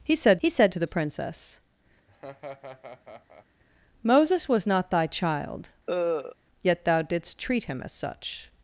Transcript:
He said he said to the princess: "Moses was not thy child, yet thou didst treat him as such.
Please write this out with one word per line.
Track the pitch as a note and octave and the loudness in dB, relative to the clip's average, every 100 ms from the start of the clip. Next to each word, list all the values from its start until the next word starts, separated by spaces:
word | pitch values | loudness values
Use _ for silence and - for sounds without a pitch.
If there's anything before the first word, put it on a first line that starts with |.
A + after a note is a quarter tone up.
He | - | 0
said | D#4 A3+ F3+ | 4 6 6
he | E4 | 4
said | - G3+ | 4 4
to | F3 | 4
the | E3 | -2
princess: | F3 D3+ - C3 - - - _ _ _ _ _ _ C#3 C#3 D3 C3+ C#3 B2+ B2+ B2 - A2+ _ D2+ _ _ _ _ _ _ | -2 -2 -4 -8 -8 -14 -16 _ _ _ _ _ _ -18 -14 -16 -14 -16 -18 -20 -20 -20 -20 _ -20 _ _ _ _ _ _
"Moses | A3 C4+ D#4 F#4 - | 4 4 4 0 2
was | A3+ G3+ | 0 2
not | F#3+ - | 0 2
thy | F3 D#3+ | 0 0
child, | - E3+ D3 - - - _ - F3+ E3+ D#3 - - _ _ | -2 -2 -2 -4 -10 -14 _ -6 -2 0 -2 -6 -18 _ _
yet | F#3 F3 | -2 0
thou | - E3 | 2 0
didst | D#3 E3+ - - | 0 -4 -4 -10
treat | - B3 | -2 -2
him | - C3 | -2 -8
as | - | -8
such. | - - - - - - _ | -8 -8 -8 -12 -12 -16 _